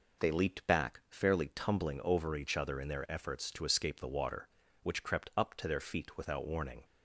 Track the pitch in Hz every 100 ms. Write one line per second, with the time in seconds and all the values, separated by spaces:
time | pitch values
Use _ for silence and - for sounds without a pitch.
0 | _ _ 82 80 98 - - 85 65 -
1 | _ - 98 92 73 - - 101 82 69
2 | 87 90 78 76 69 - 71 67 71 71
3 | - 80 - 67 - - 76 - 76 -
4 | 64 69 65 52 - _ _ _ 90 -
5 | - 85 - - 110 - 82 73 - 85
6 | 73 - - 71 67 80 71 58 - _